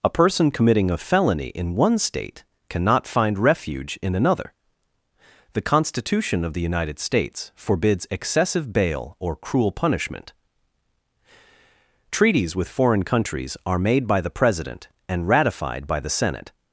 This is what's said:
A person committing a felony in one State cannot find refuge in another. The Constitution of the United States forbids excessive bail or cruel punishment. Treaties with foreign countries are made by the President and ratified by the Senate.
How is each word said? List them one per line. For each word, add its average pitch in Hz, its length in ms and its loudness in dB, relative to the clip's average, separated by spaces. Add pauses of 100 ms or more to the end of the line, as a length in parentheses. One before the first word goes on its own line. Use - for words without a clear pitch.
A - 60 2
person 170 400 4
committing 113 400 4
a 85 80 0
felony 98 520 0
in 87 260 -4
one 208 240 2
State - 440 -6 (260)
cannot 101 360 2
find 107 320 0
refuge 82 640 -2
in 92 140 -2
another. 147 380 0 (1000)
The 110 80 -2
Constitution 151 800 -2
of 82 100 -4
the 85 140 -2
United 82 300 -4
States - 580 -4
forbids 101 540 0
excessive 156 640 -2
bail 78 460 -2
or 85 160 -4
cruel 113 360 0
punishment. - 600 -4 (1800)
Treaties 135 420 2
with 90 140 -2
foreign 117 340 2
countries 73 540 -2 (100)
are 92 120 0
made 117 280 2
by 101 140 2
the 85 100 -4
President 82 560 -2 (220)
and 87 180 -2
ratified 87 640 0
by 78 100 0
the 73 120 -6
Senate. 73 420 -4 (200)